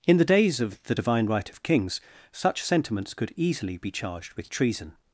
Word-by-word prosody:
In 175 +1 +9
the 170 - +6
days 190 -5 +5
of 110 -2 -4
"the 120 - -1
Divine 115 -2 +2
Right 105 -2 -1
of - - -21
Kings" 90 -1 +1 0.3
such - - 0
sentiments 115 - 0
could 115 - -5
easily 150 - -2
be 95 +3 -8
charged 85 -2 -7
with - - -11
treason. 110 -10 -2
115 Hz, 200 wpm, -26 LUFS, -, 0.3 s, In